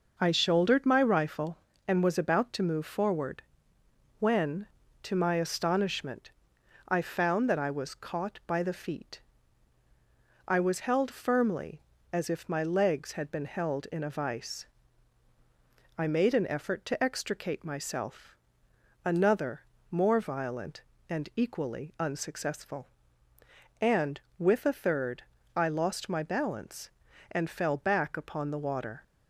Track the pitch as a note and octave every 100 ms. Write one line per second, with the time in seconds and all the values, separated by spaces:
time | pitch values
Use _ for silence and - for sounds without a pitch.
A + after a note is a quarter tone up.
0 | _ _ F3+ E3+ - E3+ F3+ C4+ C4 C4
1 | B3+ F3+ D#3 - D#3 E3+ _ _ - F#3
2 | F3+ E3+ E3 E3+ A#3+ - F#3 D#3 D#3 -
3 | G#3 E3+ C3+ - _ _ _ _ _ _
4 | _ _ G#3+ A3+ D3+ D#3+ G#3 _ _ _
5 | - F#3 F3 E3+ E3 - E3+ F#3 G3 -
6 | C#3 A#2 - _ _ _ _ - - F3+
7 | E3+ - F3 F3+ B3 D#3+ C#3+ C#3+ C#3 -
8 | - F3 G3 - - E3+ F3+ F3 - D#3
9 | - - _ _ _ _ _ _ _ _
10 | _ _ _ _ - F3+ F#3 F#3 - C4
11 | C4+ - - B3 A#3+ D#3 D2+ D3+ _ _
12 | _ F3 E3 E3 - D#3+ D#3+ F#3 G3+ D3
13 | - - D3 D#3 C3+ - E3+ C#3 - E3
14 | D3 D3 C#3+ A#2 - - - _ _ _
15 | _ _ _ _ _ _ _ _ _ -
16 | D#3+ D#3 G#3 B3+ F3+ D3 - F#3+ - -
17 | C4 - - G3+ - D#3 D#3+ C#3+ - C3+
18 | A2+ - - _ _ _ _ _ _ _
19 | F3+ F3 G3 G#3+ C#3 B2 _ _ _ F3
20 | G3 A3+ G#3+ C3+ C3 B2 G#2+ - _ _
21 | - D#3+ C#3+ - A#3+ - C3+ A#2 D3+ -
22 | D#3+ C#3+ - - D3 D3+ - C#3+ B2+ _
23 | _ _ _ _ - - - _ A3 G#3+
24 | D3 C#3+ _ - F3 A#3+ D4 C4+ F#3 D3+
25 | B2+ B2 - _ _ - E3 D#3 E3+ -
26 | - E3 D#3 G3+ C#4 A#2 - - - _
27 | _ - - F3 E3 - E3+ C#3+ F#3+ G3
28 | D3 - - D3+ D3 D3 C#3+ C3+ A#2+ A2
29 | _ _